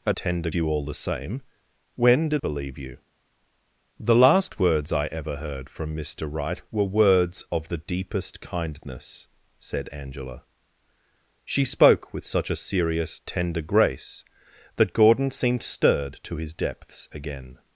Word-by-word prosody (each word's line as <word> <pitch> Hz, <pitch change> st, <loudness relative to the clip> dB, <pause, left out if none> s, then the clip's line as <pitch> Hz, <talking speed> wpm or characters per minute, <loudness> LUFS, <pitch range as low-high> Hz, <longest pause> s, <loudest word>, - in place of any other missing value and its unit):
"I -, -, +3 dB
tender 85 Hz, -2 st, -2 dB
you 80 Hz, -2 st, 0 dB
all 75 Hz, -2 st, -1 dB
the 75 Hz, 0 st, -6 dB
same! 125 Hz, -, -3 dB, 0.5 s
When 125 Hz, +6 st, +5 dB
did 150 Hz, -1 st, 0 dB
believe 70 Hz, -2 st, -5 dB
you?" 65 Hz, -1 st, -10 dB, 1.0 s
"The 115 Hz, +1 st, +3 dB
last 130 Hz, -, +6 dB
words 80 Hz, -4 st, +2 dB
I 75 Hz, 0 st, +1 dB
ever 80 Hz, -2 st, -6 dB
heard 70 Hz, -3 st, -7 dB
from 80 Hz, -1 st, -7 dB
Mister 75 Hz, 0 st, -3 dB
Wright 80 Hz, +4 st, -4 dB
were 105 Hz, 0 st, +2 dB
words 90 Hz, -3 st, +4 dB
of 80 Hz, 0 st, -2 dB
the 85 Hz, -1 st, -4 dB
deepest 90 Hz, +3 st, -4 dB
kindness," 75 Hz, -6 st, -7 dB, 0.3 s
said -, -, -5 dB
Angela. 65 Hz, -3 st, -10 dB, 1.0 s
She 140 Hz, -, +1 dB
spoke 125 Hz, -, +6 dB
with -, -, -7 dB
such -, -, 0 dB
a -, -, -1 dB
serious, 85 Hz, -3 st, 0 dB
tender 85 Hz, -1 st, -2 dB
grace, 70 Hz, -3 st, +1 dB, 0.5 s
that -, -, +3 dB
Gordon 115 Hz, +5 st, +5 dB
seemed 125 Hz, -2 st, +1 dB
stirred 70 Hz, 0 st, +1 dB
to -, -, -6 dB
his 80 Hz, 0 st, -6 dB
depths -, -, -6 dB
again. 70 Hz, -4 st, -10 dB
80 Hz, 145 wpm, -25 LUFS, 75-100 Hz, 1.0 s, last